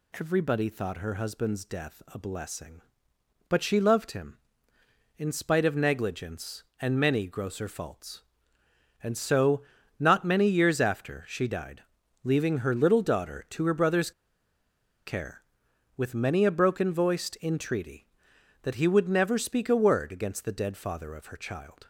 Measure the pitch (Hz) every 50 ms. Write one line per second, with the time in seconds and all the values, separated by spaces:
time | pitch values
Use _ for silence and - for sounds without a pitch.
0 | _ _ - - 175 156 180 190 165 143 120 110 110 110 - - 101 92 92 85
1 | 95 107 101 98 113 107 104 - 117 110 104 95 - _ - 90 80 76 - -
2 | - - - 107 - 101 95 90 78 - - - 80 80 82 85 _ _ _ _
3 | _ _ _ _ _ _ _ _ _ _ 175 - - - 202 208 196 208 226 214
4 | - - - 104 80 71 - _ _ _ _ _ _ _ _ _ _ _ _ _
5 | _ _ _ - 156 151 147 - - - 160 160 156 160 143 147 147 147 143 123
6 | 113 101 82 - 90 82 82 82 - - - - _ _ _ _ 131 127 131 135
7 | 143 151 135 113 98 87 - 107 98 92 - - 110 98 - - 87 87 90 _
8 | - - - - _ _ _ _ _ _ _ _ _ _ _ _ _ _ _ _
9 | - 117 117 - - - 147 135 135 139 143 139 - _ _ _ _ _ _ _
10 | 143 156 185 190 - 175 180 196 202 208 190 175 170 170 160 139 127 104 95 -
11 | - - 69 69 - - - - 127 117 104 87 78 69 73 - _ _ _ _
12 | _ _ _ _ - 127 135 143 151 165 160 135 117 135 123 120 139 175 214 233
13 | 190 156 120 95 90 80 71 69 - _ - - 160 165 165 147 165 160 165 175
14 | 165 - _ _ _ _ _ _ _ _ _ _ _ _ _ _ _ _ _ _
15 | _ - - 95 76 65 - - _ _ _ _ _ _ _ _ _ _ _ -
16 | 127 - - 117 120 131 156 190 208 202 170 160 180 185 180 - 190 190 170 170
17 | 175 175 180 170 - - - - - 160 160 156 - - 131 104 85 69 67 -
18 | _ _ _ _ _ _ _ _ _ _ _ _ _ 131 123 110 156 175 185 208
19 | 185 175 190 185 190 190 240 220 - - - 247 214 - 240 233 214 202 147 92
20 | 76 78 92 92 107 98 95 - - 113 98 - 104 101 101 - - 101 87 82
21 | 82 76 78 76 - - 95 - - - 101 80 69 71 - _ -